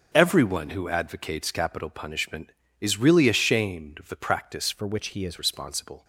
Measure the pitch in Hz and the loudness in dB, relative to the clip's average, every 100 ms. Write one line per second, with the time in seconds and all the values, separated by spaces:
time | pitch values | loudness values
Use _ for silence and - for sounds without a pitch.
0 | _ 147 175 185 110 90 73 92 85 85 | _ 4 6 6 4 0 -4 -8 -2 -2
1 | 80 - - 80 - - 80 - 76 - | -4 -8 -6 -6 -6 -4 -4 -4 -10 -10
2 | 80 78 - 80 80 _ _ _ 101 98 | -10 -6 -6 -8 -12 _ _ _ -4 2
3 | 135 175 127 101 - 117 104 87 76 73 | 6 6 6 4 2 2 0 -6 -12 -16
4 | - - - 90 - 78 - - 104 104 | -14 -10 -2 -2 -2 -6 -6 -4 -4 -4
5 | - 101 92 - - - 71 - - 71 | -6 -8 -8 -4 -4 -4 -8 -8 -10 -18